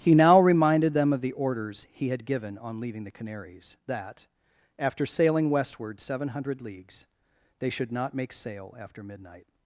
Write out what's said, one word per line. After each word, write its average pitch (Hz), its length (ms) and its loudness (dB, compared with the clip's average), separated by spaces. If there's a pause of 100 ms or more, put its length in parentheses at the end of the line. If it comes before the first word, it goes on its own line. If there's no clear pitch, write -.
He 165 120 8
now 165 240 10
reminded 160 560 4
them 147 180 4
of 131 80 -2
the 127 120 -2
orders 113 580 -4
he 135 180 -4
had 123 160 -6
given 107 320 -6
on 113 220 -10
leaving 110 240 -10
the 101 80 -12
Canaries, 98 760 -14
that, 110 400 -10 (540)
after 139 260 -2
sailing 156 460 2
westward 123 480 -4
seven 139 300 -8
hundred 131 300 -8
leagues, 95 460 -16 (540)
they 131 100 -4
should 120 220 -6
not 127 240 -4
make 131 180 -6
sail 101 460 -12
after 104 240 -16
midnight. 95 420 -16 (200)